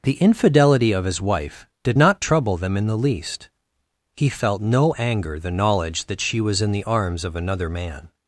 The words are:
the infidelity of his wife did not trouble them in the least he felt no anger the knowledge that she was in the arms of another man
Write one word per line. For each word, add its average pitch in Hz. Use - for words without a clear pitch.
the 135
infidelity 143
of 95
his 92
wife 90
did 120
not 170
trouble 117
them 92
in 104
the 110
least 113
he 143
felt 101
no 127
anger 98
the 87
knowledge 90
that 95
she 117
was 107
in 104
the 101
arms 95
of 85
another 87
man 85